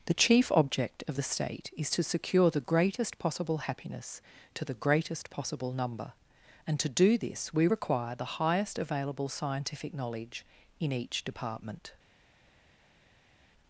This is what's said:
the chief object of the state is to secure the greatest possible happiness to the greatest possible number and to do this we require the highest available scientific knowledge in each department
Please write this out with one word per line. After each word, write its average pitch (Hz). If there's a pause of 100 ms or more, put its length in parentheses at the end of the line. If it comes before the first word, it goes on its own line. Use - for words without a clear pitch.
the -
chief -
object 139
of 135
the 139
state -
is 156
to 170
secure 180
the 151
greatest 190
possible 160
happiness - (320)
to -
the 135
greatest 147
possible 127
number 120 (520)
and 151
to 147
do 202
this -
we 160
require 123
the 127
highest 175
available 143
scientific 139
knowledge 117 (340)
in 147
each -
department - (1800)